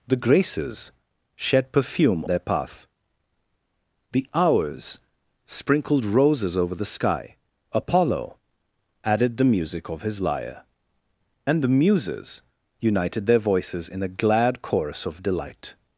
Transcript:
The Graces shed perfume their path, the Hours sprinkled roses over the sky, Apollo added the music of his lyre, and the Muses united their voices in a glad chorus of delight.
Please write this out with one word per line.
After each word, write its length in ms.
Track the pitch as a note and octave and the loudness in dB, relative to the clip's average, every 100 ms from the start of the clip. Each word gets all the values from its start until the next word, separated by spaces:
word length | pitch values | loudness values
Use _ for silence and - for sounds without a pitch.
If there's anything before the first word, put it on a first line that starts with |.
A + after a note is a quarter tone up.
| - | -2
The 80 | |
Graces 760 | B2+ A#2 D#3+ F#3 - B2+ G#2+ - _ _ _ _ | -2 4 4 2 -4 -6 -8 -12 _ _ _ _
shed 360 | _ - C3 B2+ | _ 0 0 2
perfume 540 | C#3+ C3 - C#3+ E2+ | -2 0 2 2 2
their 160 | D2+ F2+ | 0 -2
path, 480 | - E2+ C#2 - - _ _ _ _ _ _ _ _ _ _ _ _ | 0 -4 -4 -12 -20 _ _ _ _ _ _ _ _ _ _ _ _
the 140 | B2+ C3+ | -4 -2
Hours 680 | D#3 F3+ A#2 D2+ C2+ - - _ _ _ _ - | 2 4 4 0 -6 -10 -12 _ _ _ _ -8
sprinkled 600 | - - D3 - C#3+ G#2+ | -6 0 0 2 0 2
roses 500 | A2 C#3+ C#3+ F#2+ F2+ | 4 4 2 0 0
over 200 | F2+ F2+ | -2 -2
the 100 | G#2 | -4
sky, 500 | - A2+ D#2 G#1 _ _ _ _ | 0 0 -2 -6 _ _ _ _
Apollo 640 | - - F3+ E3 D#2+ A#1 - _ _ _ _ _ _ | -4 0 2 2 -2 -6 -16 _ _ _ _ _ _
added 340 | A2 G#2+ B2 A#2 | -2 2 2 4
the 60 | |
music 460 | C3 G2+ D#2+ E2+ - | 4 4 0 -6 -8
of 140 | D#2+ | -6
his 180 | G#2+ G2+ | -6 -2
lyre, 400 | F2 C#2+ A#1+ B1+ _ _ _ _ _ _ _ _ - | -2 -2 -6 -12 _ _ _ _ _ _ _ _ -2
and 160 | D#3+ | 0
the 60 | B2+ | 2
Muses 760 | C3 E3+ G3+ F#2+ A1+ - - _ _ _ _ | 4 4 2 0 -8 -10 -12 _ _ _ _
united 460 | A2+ G2+ F2+ A2+ G#2 | 0 0 -2 -2 2
their 140 | A#2 | 2
voices 500 | G#2 F#2+ - F2 E2 | 4 0 0 -6 -6
in 120 | G2 | -6
a 120 | F#2+ | -6
glad 480 | F#2 G#2+ A2 A#2+ B2 | 0 2 4 2 -2
chorus 440 | - G2 D2+ - F2+ | -2 -2 -2 -6 -8
of 160 | E2 | -6
delight. 540 | G2 F2+ C#2+ - - _ _ | -4 -4 -6 -14 -18 _ _